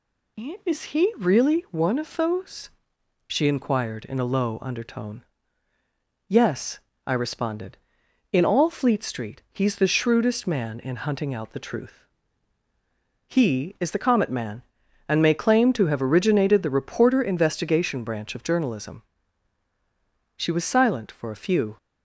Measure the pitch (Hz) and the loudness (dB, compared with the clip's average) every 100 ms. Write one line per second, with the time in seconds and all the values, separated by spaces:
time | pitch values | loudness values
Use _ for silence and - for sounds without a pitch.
0 | _ _ _ - 247 370 - 320 - 311 | _ _ _ -14 -12 -6 -4 -4 -4 0
1 | 381 392 180 208 269 320 - 160 165 254 | 0 2 4 4 4 0 -2 -2 0 0
2 | 311 - 330 370 381 - - _ _ _ | -4 -2 0 0 -4 -16 -18 _ _ _
3 | _ _ _ - 143 143 - 131 117 110 | _ _ _ -2 0 0 -2 -2 -2 -8
4 | - 131 123 131 120 110 131 120 113 - | -6 -4 0 0 -2 -4 -8 -8 -10 -10
5 | 107 110 _ _ _ _ _ _ _ _ | -10 -12 _ _ _ _ _ _ _ _
6 | _ _ _ 202 220 135 - - _ _ | _ _ _ 4 4 0 -8 -12 _ _
7 | - 127 120 - 117 107 95 - _ _ | -4 -2 -2 -4 -4 -4 -12 -16 _ _
8 | _ _ _ 175 131 220 330 - 254 214 | _ _ _ 2 4 4 2 2 0 2
9 | - - 110 - _ - 202 - 190 - | -4 -8 -10 -12 _ -2 -2 2 0 2
10 | 240 233 240 240 - 147 113 113 135 123 | 2 2 2 -2 -4 -4 -4 -8 -8 -6
11 | 147 139 143 120 110 131 - 117 - _ | -4 -4 -4 -6 -8 -10 -8 -10 -10 _
12 | _ _ _ _ _ _ _ _ _ _ | _ _ _ _ _ _ _ _ _ _
13 | _ _ _ - 214 127 156 - 175 - | _ _ _ 2 4 2 -4 -6 -4 -2
14 | - 240 - 127 110 113 _ _ _ _ | 2 2 2 -2 -4 -8 _ _ _ _
15 | - 156 156 156 - 220 247 240 170 139 | -2 4 4 4 4 4 4 2 0 2
16 | 131 165 214 208 196 202 160 135 - - | 2 2 4 2 4 2 2 -2 -2 2
17 | 240 262 226 175 156 - 165 160 175 135 | 4 4 -2 0 0 0 0 0 0 -6
18 | 113 107 107 117 - 170 143 107 - 110 | -6 -8 -8 -8 -2 -2 -2 -6 -10 -16
19 | _ _ _ _ _ _ _ _ _ _ | _ _ _ _ _ _ _ _ _ _
20 | _ _ _ _ - 170 - 254 254 131 | _ _ _ _ -4 -2 0 2 2 0
21 | 107 - 117 104 - 175 110 104 _ _ | -8 -10 -10 -8 -2 0 0 -6 _ _